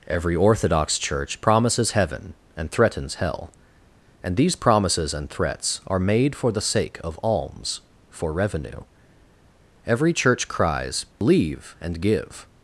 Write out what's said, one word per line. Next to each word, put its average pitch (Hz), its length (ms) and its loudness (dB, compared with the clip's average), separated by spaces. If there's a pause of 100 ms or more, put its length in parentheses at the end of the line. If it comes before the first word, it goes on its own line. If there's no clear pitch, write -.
Every 85 280 0
orthodox 82 600 4
church - 440 -6
promises 113 500 2
heaven 85 440 -2 (220)
and 80 140 -6
threatens 92 440 0
hell, - 360 -6 (720)
and 90 120 -2
these 160 200 2
promises 95 580 2
and 73 160 -6
threats - 580 -4
are 95 120 0
made 113 360 2
for 120 160 0
the 101 100 -2
sake - 420 -2
of 80 180 -8
alms, 85 600 -4 (280)
for 80 240 -4
revenue. 82 520 -4 (1000)
Every 147 280 2
church - 360 2
cries: 69 560 -2
"Believe 98 760 0
and 82 180 -6
give." 95 480 -2 (160)